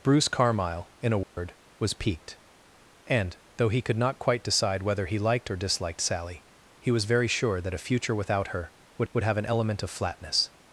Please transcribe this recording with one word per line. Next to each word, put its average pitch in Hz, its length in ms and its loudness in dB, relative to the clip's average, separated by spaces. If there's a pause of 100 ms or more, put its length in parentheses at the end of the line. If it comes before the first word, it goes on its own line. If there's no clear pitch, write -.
Bruce 143 240 6
Carmyle, 95 720 0
in 117 140 2
a 104 60 2
word, 90 340 -6 (240)
was 110 160 -2
piqued: - 460 -4 (640)
and, 101 320 0 (200)
though 117 120 4
he 120 140 2
could 110 140 0
not 123 200 0
quite 123 260 0
decide 98 380 0
whether 98 240 0
he 104 140 -2
liked 113 320 0
or 98 40 -2
disliked 90 460 -4
Sally, 87 420 -4 (360)
he - 100 -2
was 117 160 2
very 120 220 4
sure 101 340 0
that 90 120 -4
a 87 40 -6
future 120 380 0
without 98 320 0
her 87 260 -8 (240)
would 117 160 -2
would 107 120 0
have 107 120 2
an 104 100 -2
element 113 380 0
of 95 80 -6
flatness. - 600 -4 (240)